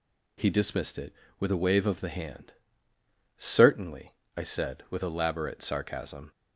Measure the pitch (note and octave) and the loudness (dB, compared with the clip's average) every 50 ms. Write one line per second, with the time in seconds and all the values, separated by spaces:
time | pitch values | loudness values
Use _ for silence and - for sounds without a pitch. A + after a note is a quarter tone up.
0 | _ _ _ _ _ _ _ - - G2+ E2+ G#2 G2+ - - G2 - - - - | _ _ _ _ _ _ _ 0 0 2 2 2 0 2 -2 -2 -4 -4 -6 -8
1 | C#2 - _ _ - _ _ _ G2 F2+ G2 E2+ F2+ F#2 F#2+ G2+ F#2+ G#2+ F#2 - | -10 -10 _ _ -20 _ _ _ -2 -2 0 2 2 4 4 4 4 2 -2 -2
2 | - E2+ D#2 F2+ E2 D2+ - - - - - _ _ _ _ _ _ _ _ _ | -6 -6 -6 -6 -8 -8 -10 -14 -18 -20 -20 _ _ _ _ _ _ _ _ _
3 | _ _ _ _ _ _ _ _ - - - - - C3 - - F#2+ E2+ D2 C2+ | _ _ _ _ _ _ _ _ 0 2 8 8 8 8 8 0 -10 -10 -10 -12
4 | C#2+ - _ _ _ _ _ E2+ E2 - - - D#2+ C2+ C2+ - - _ F#2 F2+ | -16 -18 _ _ _ _ _ -10 -6 -6 -4 -4 -4 -4 -6 -12 -12 _ -8 -6
5 | F#2 F2+ D#2+ E2 E2 E2 D#2+ E2 D#2 C#2 - _ - - - C#2+ C#2 - - C2 | -6 -4 -2 0 -2 -2 0 -2 -6 -6 -6 _ -4 -4 -4 -4 -4 -6 -8 -8
6 | B1+ - - C#2+ D#2 - _ _ _ _ _ | -8 -10 -12 -14 -16 -16 _ _ _ _ _